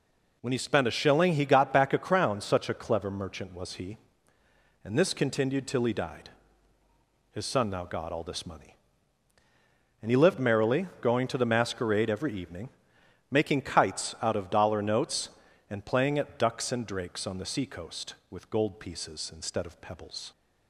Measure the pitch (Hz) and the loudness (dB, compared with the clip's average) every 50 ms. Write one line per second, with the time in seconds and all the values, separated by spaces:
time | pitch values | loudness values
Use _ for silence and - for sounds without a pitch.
0 | _ _ _ _ _ _ _ _ - 120 131 123 - - - 143 131 113 - - | _ _ _ _ _ _ _ _ -4 -4 -2 -2 0 2 4 4 4 4 0 2
1 | - 151 139 151 180 185 170 143 147 135 143 131 139 139 - 139 135 135 - 135 | 4 4 6 6 4 4 2 2 4 6 6 6 6 6 4 4 4 4 0 -2
2 | - - 180 185 170 117 104 104 - - 143 127 - - 117 - - - 117 101 | 0 2 2 2 2 2 0 -4 0 2 2 2 2 -2 -6 -8 0 0 0 0
3 | 90 98 98 98 98 92 - - 104 80 90 87 92 - - - 92 92 110 - | 0 -4 -6 -6 -8 -8 -8 -10 -12 -12 -10 -10 -10 -10 -10 -10 -10 -10 -12 -14
4 | _ _ _ _ _ _ _ _ _ _ _ _ _ _ _ _ _ 92 107 139 | _ _ _ _ _ _ _ _ _ _ _ _ _ _ _ _ _ -2 0 0
5 | 190 - - - 156 135 - - 135 135 135 139 131 - - 127 120 120 101 104 | 0 0 0 -2 -2 -2 0 -2 -2 0 -2 -4 -4 -2 -2 0 0 0 0 -2
6 | 90 78 76 78 - - - _ _ _ _ _ _ _ _ _ _ _ _ _ | -6 -6 -8 -16 -20 -20 -20 _ _ _ _ _ _ _ _ _ _ _ _ _
7 | _ _ _ _ _ _ _ 110 104 - - 139 120 104 95 92 90 90 - 90 | _ _ _ _ _ _ _ -8 -8 -2 0 0 0 0 -2 -6 -6 -6 -6 -6
8 | 78 82 85 82 82 87 85 - - 87 82 73 71 - _ _ _ _ _ _ | -6 -6 -8 -8 -8 -8 -10 -10 -10 -12 -14 -16 -20 -20 _ _ _ _ _ _
9 | _ _ _ _ _ _ _ _ _ _ _ _ _ _ _ _ _ _ _ _ | _ _ _ _ _ _ _ _ _ _ _ _ _ _ _ _ _ _ _ _
10 | - 107 120 131 156 185 196 143 131 120 113 110 110 110 127 160 196 175 - - | 0 2 4 6 6 6 6 4 2 4 4 4 4 4 2 0 -2 -6 -12 -2
11 | - 120 117 127 127 123 - 131 123 117 113 113 120 - - - 123 110 104 104 | 0 2 2 2 0 -2 -2 -2 2 2 4 2 2 0 -2 -4 -2 0 2 2
12 | 113 110 107 107 156 139 110 95 87 - 85 90 110 135 _ _ _ _ _ _ | 2 0 0 -2 -4 -6 -6 -6 -10 -10 -12 -12 -12 -14 _ _ _ _ _ _
13 | _ _ _ _ _ _ 127 143 156 - 156 135 - - - 175 131 98 - - | _ _ _ _ _ _ 2 2 4 4 0 0 0 4 4 6 6 6 0 -6
14 | - - - - - 113 107 104 92 90 - 107 107 107 107 104 104 107 107 117 | -8 -10 -8 -2 -2 0 0 0 -2 0 4 4 4 4 4 0 0 2 2 0
15 | 160 - - - - - - - _ _ _ _ _ _ 104 98 - - - 127 | 0 0 -4 -6 -6 -8 -14 -20 _ _ _ _ _ _ -10 -10 -4 0 0 2
16 | 131 143 147 147 139 - - - 120 113 - - - - 127 123 117 98 101 95 | 2 2 0 -2 -2 -4 -2 0 0 0 0 -2 -6 -4 -4 -6 -6 -6 -6 -6
17 | 90 87 _ - - 104 92 92 87 - - 147 131 - - 92 82 78 - - | -6 -8 _ -10 -8 -8 -6 -6 -8 -6 -4 -6 -6 -6 -8 -12 -12 -12 -12 -12
18 | - - - _ _ _ 98 87 - _ - 110 107 104 92 - - 95 82 - | -14 -14 -16 _ _ _ -16 -16 -12 _ 0 0 0 0 -4 -10 -12 -12 -10 -10
19 | - - 78 76 - - 82 82 82 - - 98 87 85 - _ - - 92 - | -12 -12 -12 -12 -12 -12 -12 -12 -12 -6 -6 -6 -6 -6 -12 _ -16 -16 -16 -16
20 | 82 - - - - - _ _ _ _ _ _ _ | -16 -16 -16 -16 -16 -16 _ _ _ _ _ _ _